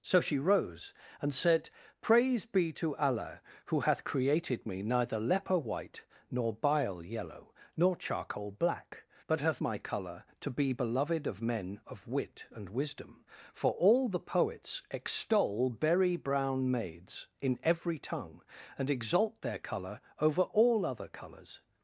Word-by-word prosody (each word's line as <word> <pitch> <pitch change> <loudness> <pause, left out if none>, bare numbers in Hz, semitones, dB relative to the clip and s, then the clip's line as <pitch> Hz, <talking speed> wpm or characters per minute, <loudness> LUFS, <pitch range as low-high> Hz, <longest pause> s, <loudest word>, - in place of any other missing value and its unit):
So 185 - +5
she 145 -4 0
rose 135 - +1 0.3
and 145 - 0
said: 165 +4 +3 0.3
'Praise 235 0 +4
be 185 -7 +2
to 160 -2 -2
Allah 135 -6 -1 0.2
who - - 0
hath - - +2
created 135 0 0
me 95 0 -4
neither 120 +1 0
leper 185 - +2
white 130 -9 -6 0.3
nor 115 -2 0
bile 115 - 0
yellow 110 +5 -8 0.2
nor 180 +2 +4
charcoal 105 -9 -4
black, 100 - -3 0.2
but - - +1
hath - - +1
my - - -1
colour - - -6 0.2
to - - -4
be 135 +1 +1
beloved 135 +6 0
of 100 +3 -4
men 105 -3 -3
of - - -13
wit - - -4
and 105 -5 -10
wisdom, 140 +6 -5 0.3
for - - +1
all 240 +8 +5
the 180 -4 -2
poets 470 +2 -1
extol 130 - +1
berry 175 +8 +2
brown 135 -3 0
maids 90 -8 -5
in 130 -2 0
every 165 0 +1
tongue - - -7 0.4
and 135 +1 -1
exalt 175 - +1
their - - -3
colour 95 +4 -6 0.2
over 155 +4 +4
all 225 0 +4
other 125 - -5
colours. - - -14
140 Hz, 150 wpm, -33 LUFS, 115-175 Hz, 0.4 s, So